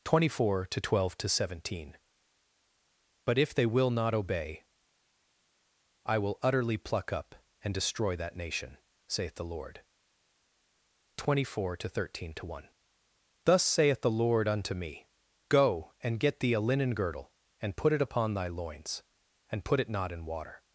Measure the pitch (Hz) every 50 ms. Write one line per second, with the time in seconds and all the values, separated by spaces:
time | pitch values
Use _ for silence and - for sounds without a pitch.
0 | _ - - 160 165 151 - - 120 104 98 92 92 - - 110 - - 113 101
1 | 95 90 - - - 98 - - 104 90 92 82 - - 104 85 76 73 - -
2 | _ _ _ _ _ _ _ _ _ _ _ _ _ _ _ _ _ _ _ _
3 | _ _ _ _ _ - 120 131 151 - - - 123 113 110 127 131 127 120 117
4 | 113 113 110 110 98 87 95 85 78 76 85 - _ _ _ _ _ _ _ _
5 | _ _ _ _ _ _ _ _ _ _ _ _ _ _ _ _ _ _ _ _
6 | _ 107 110 110 101 101 98 - - 131 131 131 120 117 113 107 _ - - 101
7 | - - 95 80 - _ - - _ _ _ _ - 104 95 95 - - - -
8 | 110 98 90 85 85 85 - 90 87 82 - - - 65 69 - _ _ _ _
9 | _ - - - 92 80 _ - 85 85 85 80 - - - - _ _ _ _
10 | _ _ _ _ _ _ _ _ _ _ _ _ _ _ _ _ _ _ _ _
11 | _ _ _ - - - 143 139 135 - - 110 98 90 90 - - 98 - 113
12 | 92 78 - - 90 82 78 - - 82 80 69 - - _ _ _ _ _ _
13 | _ _ _ _ _ _ _ _ _ - 180 180 - - - - 151 143 135 -
14 | - 123 110 113 117 117 117 113 107 107 107 107 92 - 98 90 87 80 71 -
15 | _ _ _ _ _ _ _ _ _ _ - 139 139 123 95 82 80 - _ _
16 | - 120 117 107 - 143 - _ - 123 117 107 107 113 131 139 135 127 117 107
17 | 98 87 76 69 67 - _ _ _ _ _ _ - 101 92 - - 156 151 143
18 | 139 - - 120 113 107 104 98 90 90 87 87 87 80 76 76 76 - - -
19 | _ _ _ _ _ _ _ _ _ _ - 104 - - 147 135 120 104 110 98
20 | 92 87 87 82 82 78 80 80 78 - - - _ _